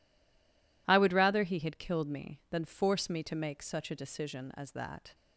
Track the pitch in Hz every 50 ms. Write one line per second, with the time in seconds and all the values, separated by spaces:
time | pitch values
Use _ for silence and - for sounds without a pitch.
0 | _ _ _ _ _ _ _ _ _ _ _ _ _ _ _ _ _ - 190 202
1 | 202 196 180 190 190 196 202 214 208 170 190 165 139 160 147 _ - - 180 160
2 | 156 147 143 139 - - 147 - _ _ - 170 160 - - - 202 196 202 190
3 | - - 175 160 151 - 160 160 156 151 143 - - - - 156 - - 160 -
4 | 139 - - - 151 143 - 127 131 135 - - 143 - _ 123 123 - - -
5 | _ - - _ _ _ _